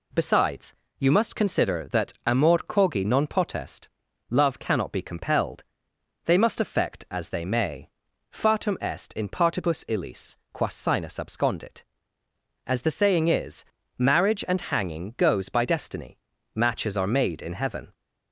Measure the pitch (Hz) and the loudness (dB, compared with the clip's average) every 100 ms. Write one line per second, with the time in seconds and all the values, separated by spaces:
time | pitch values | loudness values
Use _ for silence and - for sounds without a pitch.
0 | _ - - 196 87 71 - _ _ _ | _ 0 2 4 2 -2 -10 _ _ _
1 | 135 175 226 - 208 - 107 85 71 113 | 4 4 2 0 2 2 2 0 0 -2
2 | 104 - - 123 156 170 - - 190 107 | -2 -2 0 4 4 2 2 2 2 2
3 | 98 127 151 - - 82 67 - - _ | 2 2 2 0 0 -4 -6 -8 -10 _
4 | _ _ _ 120 143 - - 143 98 95 | _ _ _ 2 2 0 -2 -2 0 -4
5 | - 85 - 151 76 - - _ _ _ | -6 -10 -2 0 0 -8 -20 _ _ _
6 | _ _ - 180 226 - 208 - 90 - | _ _ 0 2 2 0 -2 -2 -2 -6
7 | - 90 85 87 85 117 92 69 73 _ | -8 -6 -4 -4 -2 0 -2 -6 -14 _
8 | _ _ _ - 214 220 - 196 98 78 | _ _ _ -2 0 2 -2 -2 -4 -4
9 | - - 104 - - 180 - - - 110 | -4 -4 -6 0 0 0 -2 -2 -2 -4
10 | 71 - - - _ - 110 - - 120 | -4 -4 -4 -4 _ -4 -2 0 0 0
11 | 80 - 78 - 139 92 - - _ _ | -2 -6 -6 0 0 0 -8 -16 _ _
12 | _ _ _ _ _ _ - 131 156 - | _ _ _ _ _ _ -2 0 2 2
13 | 202 175 160 127 71 - - _ _ - | 4 4 2 2 0 -4 -4 _ _ 0
14 | 123 151 196 214 - 180 - 127 95 80 | 2 4 2 0 -2 -2 0 -2 -2 -4
15 | 92 - 170 104 95 120 123 165 - 85 | -8 2 2 4 0 0 0 -2 -2 -6
16 | 64 - _ _ _ - 120 113 110 98 | -8 -18 _ _ _ 0 0 0 -2 0
17 | 95 131 113 80 80 92 131 73 - _ | 0 2 0 -2 -8 -6 -4 -6 -12 _
18 | _ _ _ | _ _ _